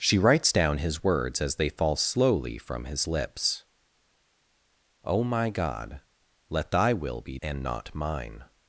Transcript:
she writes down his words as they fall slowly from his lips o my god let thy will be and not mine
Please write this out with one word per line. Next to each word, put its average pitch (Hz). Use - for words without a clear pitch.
she -
writes 120
down 76
his 78
words 67
as 73
they 76
fall 78
slowly 76
from 60
his 71
lips -
o 101
my 117
god 67
let 78
thy 104
will 69
be 65
and 71
not 58
mine 65